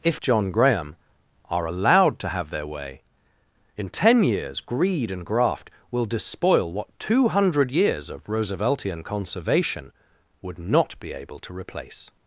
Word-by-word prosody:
If 165 -2 +1
John 110 -7 +1
Graham 75 -3 +2 0.5
are 85 0 -2
allowed 95 - +4
to 100 - -5
have 90 -4 -5
their 75 0 -5
way, 70 -3 -10 0.8
in 100 -2 -5
ten 230 - +5
years - - -1
greed 145 - -1
and 90 -2 -7
graft 120 +6 -1 0.2
will 120 -1 -1
despoil 115 - +2
what 105 +5 -7
two 240 +2 +3
hundred 175 - +2
years 180 +9 0
of - - -12
Rooseveltian 105 - -2
conservation 100 -2 -2 0.5
would 90 -1 -10
not 85 - 0
be - - -9
able 70 +2 -12
to 90 - -13
replace." 95 0 -11
105 Hz, 145 wpm, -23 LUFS, 90-145 Hz, 0.8 s, ten